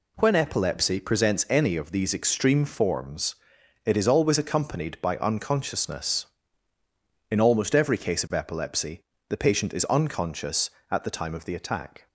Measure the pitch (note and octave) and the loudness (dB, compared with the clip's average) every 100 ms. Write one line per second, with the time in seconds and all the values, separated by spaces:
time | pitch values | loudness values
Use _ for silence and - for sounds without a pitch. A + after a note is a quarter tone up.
0 | _ - A3 F#3 D3+ A2+ F#2 E2 - G2 | _ 2 4 4 2 0 0 0 0 -2
1 | - G#2+ G#2+ G2 - C3+ C3 E2 D2+ F#2+ | 0 2 4 2 2 2 2 0 -2 -2
2 | F#2+ F2+ - - C3+ C#3+ C#3+ - G2+ C#2 | -2 -2 -2 2 2 4 0 0 0 0
3 | C2+ D2+ - - _ _ _ _ - G#2 | -6 -6 -6 -8 _ _ _ _ 0 2
4 | G2+ D3 D#3 D3+ D3 D#3 C#3+ F2 D#2+ - | 4 4 4 0 0 -2 -2 -4 -6 -4
5 | F2+ F2+ G#2+ A2 - C#3 - G2+ - C#2+ | -4 0 -2 -2 -2 -2 -2 -6 -6 -6
6 | - - - _ _ _ _ _ _ _ | -4 -4 -6 _ _ _ _ _ _ _
7 | _ _ _ G#2 A2+ A2+ G2+ - B2 A#2 | _ _ _ 4 4 4 4 2 2 -2
8 | - - - E2 D2+ E2 C#2 - D2+ D#2 | 0 -4 -2 -4 -4 -6 -4 -4 -6 -10
9 | _ _ _ G#2+ - G#2 G2+ F2+ - C3+ | _ _ _ 0 2 2 -2 -2 2 2
10 | D#3 - E2+ D#2+ D2 - - _ _ G2 | 0 -2 -4 -4 -4 -4 -4 _ _ -4
11 | - - D#2+ D#2+ - F2 - G2 C2+ - | -4 -6 -6 -6 -6 -8 -6 -6 -6 -18
12 | _ | _